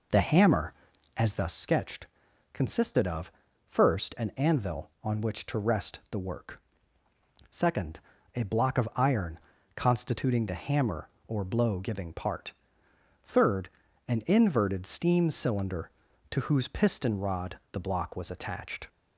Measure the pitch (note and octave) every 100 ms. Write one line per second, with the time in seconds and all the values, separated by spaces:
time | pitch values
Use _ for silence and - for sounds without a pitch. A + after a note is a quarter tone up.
0 | _ G2+ F#2 D#3 G3+ F#2 D2+ _ _ _
1 | _ - A2+ - F2 - - D#3 G2 -
2 | - _ _ _ _ - C3 - A#3 -
3 | F#2 D#2+ F2+ _ _ _ _ - E3 G2
4 | - - A2+ - D3 D3+ G2+ D2+ - _
5 | G#2+ G#2+ A2 - - A2+ G#2 A2 - -
6 | _ G#2 F#2 D2 - - _ _ _ _
7 | _ _ _ - - - E3+ C3 D#2 -
8 | _ _ _ - G#2 A2+ C3 C3 G#2+ -
9 | C3+ A#2 F2 D#2+ - _ _ - B2+ A#2+
10 | - B2+ C3+ B2 G#2+ F2+ - C#3+ B2 D#2+
11 | - _ - A2 F#2 A2+ A#2+ F#2 F#2+ F#2
12 | E2+ - G#2+ E2+ - _ _ _ _ _
13 | _ _ - B3 F3 F#2+ F#2 _ _ _
14 | - A#2 B2+ G#3+ A3 C3 G2+ F#2+ F#2 -
15 | F3 F3 E3 - C3+ G2+ G2 F2+ - _
16 | _ _ _ - - C#3+ B2 - G#3 -
17 | A#2+ G2+ G2 F#2 F#2 - _ G2 F#2+ F2+
18 | - - F2 F2+ - F2+ - - - _
19 | _